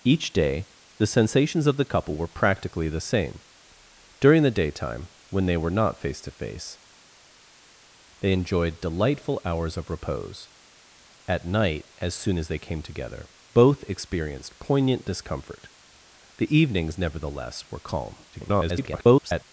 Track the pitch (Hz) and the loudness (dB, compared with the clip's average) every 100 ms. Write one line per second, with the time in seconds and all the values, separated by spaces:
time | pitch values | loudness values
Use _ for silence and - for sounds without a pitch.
0 | 123 160 - 98 73 71 98 - - - | 4 2 2 0 0 0 -8 -16 -20 -2
1 | 107 - 110 131 151 170 147 139 - 95 | 2 4 4 4 2 2 2 2 0 0
2 | - 76 82 - 104 95 92 90 80 80 | -2 -4 -6 0 2 2 -4 -4 -4 -4
3 | - 113 71 - - - - - - - | -2 0 -2 -6 -20 -20 -20 -20 -20 -20
4 | - - 135 160 143 104 78 - 65 58 | -20 4 6 8 6 2 0 -2 -8 -8
5 | 82 - - 98 92 87 82 98 104 - | -12 -20 -4 0 2 2 0 0 0 -2
6 | 71 69 - - 55 50 - - - - | -6 -6 -12 -10 -10 -10 -14 -16 -20 -20
7 | - - - - - - - - - - | -20 -20 -20 -20 -20 -20 -20 -20 -20 -20
8 | - - 98 92 90 90 85 78 85 85 | -20 -4 0 0 0 0 0 -2 -6 0
9 | 113 143 - 135 - 82 82 85 78 80 | 0 0 -4 -4 -2 -4 -4 -6 -8 -8
10 | - 65 50 - - - - - - - | -6 -6 -8 -14 -20 -20 -20 -20 -20 -20
11 | - - - 87 85 104 101 76 - - | -20 -18 -4 -4 -2 0 0 -2 -8 -6
12 | 87 - - 87 78 78 - 80 73 73 | -6 -2 -2 -2 -2 -6 -6 -8 -8 -10
13 | 62 - - - - 117 127 143 - 92 | -10 -12 -16 -20 2 6 6 6 -6 -8
14 | - 87 76 69 - - - 139 131 123 | -4 -4 -4 -8 -12 -16 -2 2 2 0
15 | - 92 - 71 - - - - - - | -4 -8 -8 -10 -10 -18 -18 -20 -20 -20
16 | - - - - - 151 156 95 80 82 | -20 -20 -20 -6 0 2 2 0 -2 -2
17 | 87 78 73 71 60 - - - - 76 | -4 -4 -8 -8 -10 -12 -12 -14 -6 -6
18 | 53 - - - - 101 82 87 - 76 | -6 -14 -20 -16 0 0 2 -2 -4 2
19 | 117 135 - 80 - | 6 6 4 -6 -4